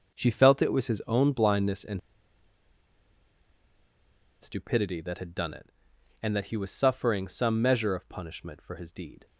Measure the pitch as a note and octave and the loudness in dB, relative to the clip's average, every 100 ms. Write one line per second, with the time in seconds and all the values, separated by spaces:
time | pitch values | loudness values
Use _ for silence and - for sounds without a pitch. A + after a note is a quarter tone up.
0 | _ - B2 - C3 C#3 C#3+ C3+ B2 G#2+ | _ -2 -2 6 6 6 2 0 -2 -4
1 | - A#2 C#3 - G#2+ G2+ G2 G2 - G2 | 0 2 2 4 4 4 0 -2 -6 -8
2 | _ _ _ _ _ _ _ _ _ _ | _ _ _ _ _ _ _ _ _ _
3 | _ _ _ _ _ _ _ _ _ _ | _ _ _ _ _ _ _ _ _ _
4 | _ _ _ _ - G2+ - A#2 G2 E2+ | _ _ _ _ -10 -10 -2 0 0 -4
5 | E2+ F2 F2 F2 E2 C#2 - _ _ _ | -6 -8 -8 -4 -6 -6 -18 _ _ _
6 | _ _ A2 G#2 - A2 G2 - C3 B2 | _ _ -4 -4 -4 -4 -4 2 2 2
7 | B2 G2+ F#2+ - A#2+ A2+ B2 B2 G#2+ F#2 | -2 0 -4 -2 0 2 2 2 0 -4
8 | _ - E2+ - E2 D2+ - E2 E2+ - | _ -12 -12 -12 -14 -14 -14 -12 -12 -12
9 | D#2+ - - | -14 -14 -20